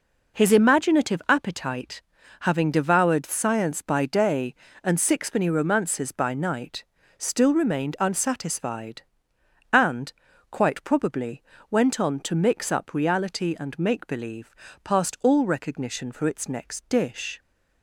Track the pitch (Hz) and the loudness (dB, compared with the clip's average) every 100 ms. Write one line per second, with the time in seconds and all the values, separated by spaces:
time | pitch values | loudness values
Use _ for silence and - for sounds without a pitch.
0 | _ _ _ - 208 214 226 294 349 311 | _ _ _ 2 6 6 6 6 4 2
1 | - 180 - 285 - - 135 127 - - | 2 -2 2 0 0 -6 -6 -6 -10 -18
2 | _ _ - - - 165 160 151 143 175 | _ _ -20 -4 0 2 2 2 4 4
3 | 180 156 - - 220 220 175 143 - 143 | 4 2 -2 -4 0 0 -2 -4 -2 -2
4 | 139 202 214 139 123 - - - 185 175 | 0 0 2 0 -4 -10 -20 -8 -2 0
5 | - - - 214 175 160 156 214 180 - | 0 -2 -2 -2 0 0 2 0 0 -4
6 | 131 - 127 127 180 127 123 - _ _ | -6 -4 -4 -2 -4 -4 -8 -14 _ _
7 | _ _ - - 262 302 277 143 139 - | _ _ -6 2 2 4 0 0 -4 -2
8 | 190 190 - 247 165 - 123 113 113 117 | -2 0 -4 -4 -6 -6 -6 -8 -12 -16
9 | _ _ _ _ _ _ _ 254 208 120 | _ _ _ _ _ _ _ 4 4 -2
10 | 139 _ _ _ _ - 190 - - 285 | -8 _ _ _ _ 0 0 0 -2 0
11 | 190 135 120 127 _ - - 214 254 - | 0 -4 -6 -10 _ -20 -2 2 2 2
12 | 170 139 - 165 208 - - 156 - 151 | -2 -2 -2 2 2 0 -2 -4 -4 -2
13 | 156 185 196 - 175 160 143 135 180 185 | 0 0 -4 -4 -6 -4 -8 -4 -2 -2
14 | - 127 117 110 113 _ - - - 196 | -6 -8 -8 -12 -16 _ -20 -20 0 0
15 | 180 - 247 285 226 156 - 143 123 - | 0 0 2 4 2 -2 -4 -6 -8 -6
16 | 123 - 156 - - 123 - - _ 247 | -10 -4 -4 -4 -8 -8 -8 -16 _ 0
17 | 139 - - - _ _ _ _ | 0 -6 -12 -14 _ _ _ _